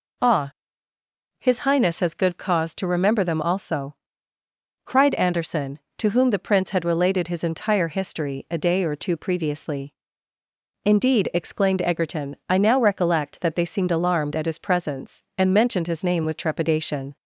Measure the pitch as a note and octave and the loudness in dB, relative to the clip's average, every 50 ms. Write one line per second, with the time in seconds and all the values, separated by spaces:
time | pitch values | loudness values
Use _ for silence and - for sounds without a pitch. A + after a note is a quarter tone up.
0 | _ _ _ _ B3 B3 G#3+ D#3 C#3 C#3+ _ _ _ _ _ _ _ _ _ _ | _ _ _ _ 2 2 2 2 0 -4 _ _ _ _ _ _ _ _ _ _
1 | _ _ _ _ _ _ _ _ - B3+ B3 - - C4+ C#4+ C#4+ A3+ F3 E3+ - | _ _ _ _ _ _ _ _ 0 0 2 2 0 0 2 2 2 2 2 0
2 | F#3+ E3 - - F#3+ F#3 F3 - - - F3+ E3 D#3+ E3 - - F#3+ F3 F3+ F3 | -2 -2 0 0 0 0 0 -4 -2 0 0 0 0 -2 -4 -4 -2 -2 0 2
3 | F#3 G3+ A3+ A3+ F#3 E3+ D#3+ D#3+ D3+ E3 F3+ G3 - - E3+ C#3+ C#3 C#3 - _ | 2 2 2 2 0 0 0 0 0 -2 -2 -2 -2 -4 -4 -4 -4 -8 -12 _
4 | _ _ _ _ _ _ _ _ _ _ _ _ _ _ _ _ _ - - C4 | _ _ _ _ _ _ _ _ _ _ _ _ _ _ _ _ _ 0 2 4
5 | C#4+ C#4+ C4 - F#3 F3+ E3 F3 E3 - - D#3 C#3 C3+ C#3 - _ _ _ - | 4 4 2 2 0 0 0 -2 -4 -2 -4 -4 -4 -4 -8 -12 _ _ _ -2
6 | - G#3 G3 B3 C4 B3+ A3 F#3 - - G#3+ F#3+ F#3+ - - F#3 F3 E3+ E3 E3 | -2 0 2 2 2 2 2 0 0 0 0 0 0 0 -2 -2 0 0 0 2
7 | F3+ F#3 F#3 F#3+ E3+ F3 F3 D#3+ - E3 E3 - - - G#3+ G3+ E3+ D#3+ - G3 | 2 2 2 0 -2 -2 -4 -2 -2 -4 -4 -4 -2 -2 0 0 0 -2 -2 -4
8 | F#3+ - - - D3+ C#3+ C3+ C3+ - _ E3+ D#3+ - F3 F3 F#3+ F#3 D#3 D3 - | -4 -4 -4 -4 -4 -4 -4 -6 -6 _ -6 -2 0 0 0 2 0 -2 -2 -4
9 | - - E3+ - - - F3+ F3 E3+ D3 D3 - - - D3 C#3 C#3 D3 _ _ | -2 -4 -4 -2 -2 -4 -2 -2 -2 -2 -4 -4 -4 -4 -6 -6 -6 -10 _ _
10 | _ _ _ _ _ _ _ _ _ _ _ _ _ _ _ _ _ G#3 G#3+ G3+ | _ _ _ _ _ _ _ _ _ _ _ _ _ _ _ _ _ 2 4 4
11 | G#3+ B3+ C4+ A3+ E3+ - - F3 - - - - G3+ F#3+ F#3+ F3+ - - E3+ - | 4 4 4 2 2 2 -2 -2 -2 -2 -2 0 2 2 2 0 0 -2 0 -2
12 | E3 D#3 - D#3+ C#3+ C#3 C#3+ _ _ - F#3 F#3+ G3+ G#3+ B3 C4+ A#3+ G#3 F#3+ - | -2 -2 -2 -6 -6 -6 -8 _ _ 0 2 2 4 4 4 4 2 2 2 2
13 | F#3 E3+ F3 D#3 D3 - - - - E3 - - F3 - - G3+ F3+ F3 E3+ E3 | 0 2 2 0 0 -4 -8 -4 -4 -2 0 0 -2 0 0 -2 0 0 0 0
14 | F3+ F3+ F3+ D#3+ D3+ D3 - D#3+ D#3 E3 D#3+ - - - F#3 F3+ - D#3 C#3 C3+ | 0 0 0 0 -2 -2 -2 -2 -2 -2 -4 -4 -2 0 0 0 0 -4 -6 -6
15 | - - - - _ _ _ - F#3+ F#3 F#3 G3+ A#3 A#3+ - F3+ E3 F3 E3+ - | -8 -10 -12 -14 _ _ _ 0 2 4 4 4 4 4 0 -2 -2 -2 -4 -2
16 | - F3 F3+ E3+ D#3+ D#3+ D#3 - - E3 D3+ - D#3 D#3+ D#3 D#3 - - D3+ C#3 | 0 0 0 0 0 -2 -4 -2 -4 -4 -2 0 0 0 0 0 0 -2 -4 -4
17 | C3+ E3+ - _ _ | -6 -8 -12 _ _